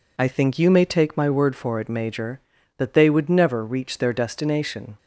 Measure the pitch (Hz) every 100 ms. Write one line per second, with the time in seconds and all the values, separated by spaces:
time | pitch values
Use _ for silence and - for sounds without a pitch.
0 | _ - 127 - 135 131 170 185 180 165
1 | 156 - 147 139 143 131 123 113 110 117
2 | 113 107 113 127 _ _ _ _ 123 160
3 | 156 151 151 180 170 120 110 131 127 -
4 | 123 117 117 - 151 151 147 110 110 107